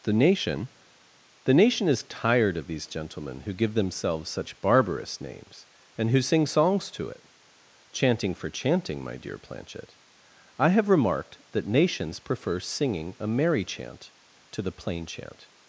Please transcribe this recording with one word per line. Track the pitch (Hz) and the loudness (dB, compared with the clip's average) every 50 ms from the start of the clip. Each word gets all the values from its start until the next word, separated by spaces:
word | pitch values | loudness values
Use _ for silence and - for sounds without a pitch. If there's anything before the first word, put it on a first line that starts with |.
| - | 0
The | 110 104 | 2 4
nation, | 110 131 175 196 - - - 73 71 107 - _ - _ _ _ _ _ _ _ _ _ _ _ _ _ | 6 6 6 4 4 0 -2 -2 -4 -4 -8 _ -20 _ _ _ _ _ _ _ _ _ _ _ _ _
the | 131 131 | 4 6
nation | 151 208 247 240 - 208 | 6 6 6 4 2 2
is | 170 131 - | 2 2 0
tired | - _ - - - 117 120 127 113 101 85 | -2 _ -12 -2 2 2 4 4 4 2 0
of | 82 69 | -2 -4
these | - 80 76 - | -6 -6 -8 -8
gentlemen | - - 82 80 82 - 80 76 69 64 67 | -8 -8 -8 -8 -8 -10 -10 -10 -10 -10 -8
who | 71 104 95 | -8 -8 -2
give | 90 113 107 107 | -2 -2 0 2
themselves | 113 98 92 - - - 92 82 80 78 - | 0 0 0 -2 -4 -4 -2 -2 -4 -6 -6
such | - 95 80 - - _ | -6 -6 -6 -8 -10 _
barbarous | - 95 113 131 120 95 78 62 - - - - | 2 4 4 4 4 2 -2 -6 -6 -10 -12 -12
names, | 71 65 55 - - - - - - _ _ _ _ _ _ | -12 -12 -12 -14 -18 -20 -20 -20 -20 _ _ _ _ _ _
and | - 113 117 | -2 0 2
who | 127 135 | 2 2
sing | 123 - 170 160 156 | 2 4 2 2 2
songs | 135 - 156 156 180 196 196 - - | 2 2 2 2 4 2 0 -4 -8
to | - - 76 53 | -8 -8 -8 -8
it. | - - _ _ _ _ _ _ _ _ _ _ _ _ _ _ | -8 -14 _ _ _ _ _ _ _ _ _ _ _ _ _ _
Chanting | - - 139 127 117 110 - 95 85 | -2 2 2 2 4 2 0 -4 -4
for | - - 80 | -4 -6 -8
chanting, | - - - 127 165 185 - - 76 69 65 | -8 -2 0 0 0 0 0 -4 -8 -6 -6
my | 62 62 | -8 -10
dear | 64 - - 50 | -10 -10 -12 -12
Planchet; | 50 - - - 50 50 - - - - - - _ _ _ _ _ _ _ _ - - - _ | -12 -12 -14 -14 -14 -14 -14 -16 -16 -16 -18 -20 _ _ _ _ _ _ _ _ -20 -20 -20 _
I | - 131 165 | 2 4 6
have | 185 220 208 | 6 4 6
remarked | 202 190 165 117 95 78 69 80 - - - - _ | 6 4 6 6 4 2 0 -4 -8 -16 -20 -20 _
that | - 107 - | -4 -4 -2
nations | 98 110 135 175 180 - - 90 78 92 | 2 4 4 4 4 0 -4 -6 -6 -6
prefer | - _ - 131 - - 98 87 92 | -10 _ -6 -6 -4 -2 -2 -2 -2
singing | - - - - 147 131 101 80 80 87 92 - | -4 -6 -4 -2 -2 -2 -2 -2 -6 -8 -8 -6
a | 107 | -4
merry | 107 113 123 151 170 160 113 90 | -2 0 0 2 2 2 0 -2
chant | - - - 64 60 - - - - _ _ _ _ _ _ _ _ | -4 -8 -10 -10 -12 -14 -18 -20 -20 _ _ _ _ _ _ _ _
to | - - | -8 -6
the | 98 92 | -6 -6
plain | - - - - 87 85 82 | -8 -6 -6 -6 -4 -4 -6
chant. | 78 - - - - - - - _ _ _ _ | -8 -10 -12 -14 -14 -16 -20 -20 _ _ _ _